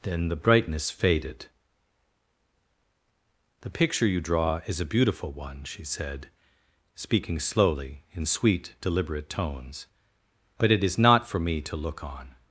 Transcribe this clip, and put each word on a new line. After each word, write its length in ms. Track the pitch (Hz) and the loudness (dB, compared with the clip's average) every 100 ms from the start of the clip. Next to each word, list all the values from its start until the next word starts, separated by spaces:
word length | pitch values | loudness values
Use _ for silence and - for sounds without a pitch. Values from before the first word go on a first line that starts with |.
Then 260 | 101 85 85 | -4 -2 -2
the 60 | |
brightness 540 | 80 113 117 85 78 - | 0 4 4 4 -4 -6
faded. 580 | - 92 80 73 - - _ _ _ _ _ _ _ _ _ _ _ _ _ _ _ _ _ _ _ _ _ | 0 2 2 -2 -14 -20 _ _ _ _ _ _ _ _ _ _ _ _ _ _ _ _ _ _ _ _ _
"The 80 | 104 | -12
picture 380 | - 165 - 107 | 0 0 2 2
you 140 | 92 | 2
draw 400 | 80 82 82 82 | 2 2 2 0
is 140 | - 82 | -4 -4
a 60 | |
beautiful 460 | 78 117 120 - 76 | 0 2 2 0 -10
one," 320 | 71 71 69 | -10 -12 -12
she 200 | 76 - | -12 -12
said, 460 | 80 - 73 69 69 _ _ _ _ _ _ | -10 -8 -6 -10 -14 _ _ _ _ _ _
speaking 440 | - - 104 - 80 | -16 0 0 0 -2
slowly, 640 | - 110 95 71 69 71 _ | 0 4 4 2 -8 -14 _
in 140 | 90 | -6
sweet 500 | 80 - 117 87 - - | -2 2 2 2 -4 -8
deliberate 480 | 92 87 76 76 - | -2 -2 -2 -8 -6
tones, 580 | - 80 67 64 69 - _ _ _ _ _ _ _ | -4 -4 -6 -12 -14 -18 _ _ _ _ _ _ _
"but 140 | 110 | 4
it 120 | 107 | 4
is 140 | 92 98 | 2 4
not 300 | 117 117 - | 6 6 4
for 120 | 92 | -2
me 220 | 85 80 | 0 -2
to 140 | 73 | -4
look 280 | 80 80 - | -6 -6 -8
on. 320 | 71 69 65 - _ | -12 -12 -16 -20 _